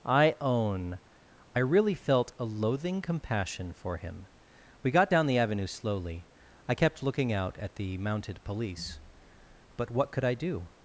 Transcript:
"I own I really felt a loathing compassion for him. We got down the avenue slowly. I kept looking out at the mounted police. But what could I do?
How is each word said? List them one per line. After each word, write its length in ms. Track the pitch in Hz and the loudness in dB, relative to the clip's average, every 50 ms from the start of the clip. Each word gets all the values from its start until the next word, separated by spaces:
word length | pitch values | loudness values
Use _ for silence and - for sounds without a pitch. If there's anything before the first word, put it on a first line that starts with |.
| - | 0
"I 300 | 120 127 143 151 156 - - | 2 4 6 6 6 4 2
own 560 | 147 135 123 117 113 104 98 92 90 87 87 87 - - - - - - - - - - - | 0 2 2 4 2 2 0 -2 -4 -6 -6 -8 -12 -20 -20 -20 -20 -20 -20 -20 -20 -4 0
I 60 | |
really 380 | 123 127 127 160 202 214 214 180 | 0 2 4 4 4 4 4 -2
felt 360 | - - - 135 123 120 - - | -2 2 2 4 4 4 0 -4
a 80 | - 123 | -6 -6
loathing 560 | 113 107 107 107 110 127 139 156 180 185 190 | -4 -2 0 0 0 0 0 -2 -4 -4 -4
compassion 720 | 185 - 170 156 - - 120 104 95 - - - 90 90 85 | -2 -2 -4 -4 -2 -2 -2 -2 -2 -2 -6 -8 -8 -10 -10
for 240 | - - 90 87 | -8 -6 -6 -6
him. 320 | 85 - 85 87 90 95 - - - - - - - - - - - | -4 -6 -10 -10 -12 -16 -18 -20 -20 -20 -20 -20 -20 -20 -20 -20 -2
We 100 | - 131 | -2 2
got 200 | 127 175 196 - | 4 4 4 6
down 160 | 185 160 156 | 4 2 4
the 140 | 143 127 120 | 4 4 4
avenue 280 | 117 107 107 101 98 | 4 2 2 -2 -2
slowly. 600 | 92 - - - 107 104 98 87 85 82 87 85 - - - - - - - - - | -4 -6 -4 -2 -2 -2 -2 -2 -6 -8 -10 -12 -16 -20 -20 -20 -20 -20 -14 -4 -4
I 60 | 123 | 0
kept 280 | - 165 156 - - | 2 2 2 2 0
looking 300 | 151 139 135 - 135 120 | -4 -2 0 0 0 0
out 260 | 107 98 92 92 - - | 0 0 0 -2 -4 -8
at 180 | 104 98 - | -10 -10 -8
the 200 | - 101 95 92 | -6 -6 -4 -4
mounted 480 | 92 98 104 107 107 101 - 92 - - | -4 -2 -2 -2 -2 -4 -6 -10 -10 -8
police. 560 | - 101 107 117 101 90 87 - - - - - - - - - - - - - - - - - - - - | -8 -4 -4 -4 -4 -6 -8 -10 -10 -12 -14 -16 -20 -20 -20 -20 -20 -20 -20 -20 -20 -20 -20 -20 -14 -6 -6
But 120 | 120 - | -4 -2
what 220 | 117 120 - - | 0 0 0 0
could 140 | - 131 127 | 0 0 0
I 80 | 123 123 | 0 0
do? 340 | 117 156 185 160 87 87 - - - | 0 -4 -4 -4 -4 -8 -10 -14 -20